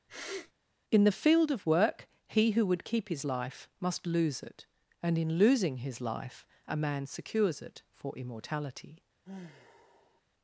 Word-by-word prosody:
In 215 -2 +7
the 210 - +7
field 315 +8 +4
of 230 - -3
work 170 +8 +3 0.2
he 220 +1 +4
who 225 +1 +3
would 180 -2 0
keep 225 -3 -2
his 150 -4 -4
life 125 -1 -5
must 180 -1 -2
lose 165 -5 0
it, - - -15 0.3
and 170 -1 +1
in 160 0 0
losing 200 - +5
his 125 -1 -7
life 120 0 -7 0.2
a 155 - -3
man 145 -2 -2
secures 200 -1 -1
it - - -14
for 140 - -9
immortality. 130 +5 -8
165 Hz, 145 wpm, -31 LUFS, 140-210 Hz, 0.3 s, In